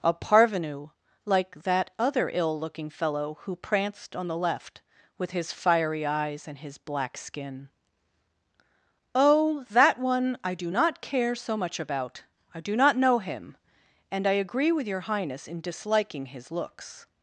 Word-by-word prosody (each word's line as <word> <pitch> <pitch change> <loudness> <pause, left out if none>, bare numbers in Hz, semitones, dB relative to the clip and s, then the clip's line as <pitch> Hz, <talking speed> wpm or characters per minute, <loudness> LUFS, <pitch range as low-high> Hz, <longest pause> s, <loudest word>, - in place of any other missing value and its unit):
"A 165 0 +3
parvenu, 170 -9 +4 0.4
like 185 -5 0
that 185 0 +1
other 255 +3 +2
ill 160 -3 0
looking 160 -1 -7
fellow 150 -1 -3
who 185 - -6
pranced 205 +2 -3
on 180 0 -5
the 165 - -3
left, 175 0 -4 0.4
with 180 -2 -3
his 175 -3 -4
fiery 160 -3 +2
eyes 150 0 -3
and 150 -2 -11
his 145 0 -13
black 140 -4 -5
skin." 140 -1 -10 1.4
"Oh! 295 +2 +5
that 245 +4 +7
one 255 0 0
I 185 0 -2
do 175 -1 -6
not 310 - +2
care 245 -3 0
so 225 -2 -4
much 180 -4 -3
about; 135 -5 -5 0.3
I 165 - -9
do 205 +5 -3
not 280 +3 +7
know 255 -1 +5
him, 190 - -9 0.5
and 195 0 -3
I 195 - +4
agree 245 - +1
with 300 -8 0
your 190 -2 -3
highness 185 -12 -4
in 170 +1 -8
disliking 180 -4 -2
his 125 -1 -14
looks." 170 +1 -8
180 Hz, 160 wpm, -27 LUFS, 155-220 Hz, 1.4 s, that